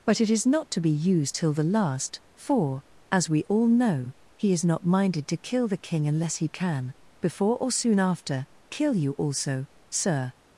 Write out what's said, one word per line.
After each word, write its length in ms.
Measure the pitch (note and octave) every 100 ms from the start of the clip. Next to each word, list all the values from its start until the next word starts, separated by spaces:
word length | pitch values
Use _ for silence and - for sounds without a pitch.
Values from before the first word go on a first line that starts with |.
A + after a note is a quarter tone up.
But 140 | - G#3
it 100 | G#3+
is 160 | A3
not 260 | B3+ D#4 -
to 100 | -
be 80 | E3
used 480 | D3+ F3 F3+ C#3
till 180 | - D#3+
the 180 | D3 D#3
last; 500 | G#3+ F3 C3+ - - _
for, 500 | - - C4+ D3 C3+ _ - -
as 180 | F#3+ E3
we 140 | D3+ -
all 180 | G#3 A#3
know, 460 | A#3 B3 C#3+ B2 - - -
he 160 | G#3
is 120 | F3
not 200 | F3 D#3+
minded 420 | E3+ F#3+ G3 E3 C#3+
to 80 | E3
kill 300 | - B3 A#3
the 100 | F#3
King 300 | - E3 D3
unless 300 | D3+ E3 -
he 120 | D#3+
can, 460 | - F3+ C#3+ B2+ - - -
before 360 | G#3 - G3+ A#3+
or 140 | C4
soon 280 | - A#3+ G3+
after, 480 | F#3 F3 - C3+ C#3 - _
kill 240 | - D4+
you 180 | G#3+ C#3
also, 540 | C#3 D#3 C3+ D3 C3 C#3 - _
sir. 420 | - G3+ C#3+ B2+ - _